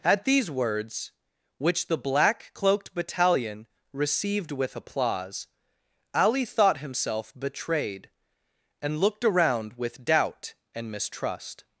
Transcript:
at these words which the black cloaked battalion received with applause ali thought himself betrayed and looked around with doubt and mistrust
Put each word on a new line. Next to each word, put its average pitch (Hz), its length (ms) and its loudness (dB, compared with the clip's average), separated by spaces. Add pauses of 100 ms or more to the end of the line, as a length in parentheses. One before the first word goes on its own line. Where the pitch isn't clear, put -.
at - 220 2
these 262 240 2
words 113 640 -4 (480)
which 170 260 0
the 165 120 0
black 143 580 0
cloaked 196 400 0
battalion 143 720 0 (260)
received 156 580 -2
with 135 240 -4
applause 107 720 -4 (720)
ali 226 280 4
thought 196 360 4
himself 127 580 -4
betrayed 131 720 -4 (720)
and 151 180 -2
looked 202 240 2
around 135 540 2
with 120 260 -4
doubt 135 520 0 (180)
and 117 180 -8
mistrust - 760 -8 (160)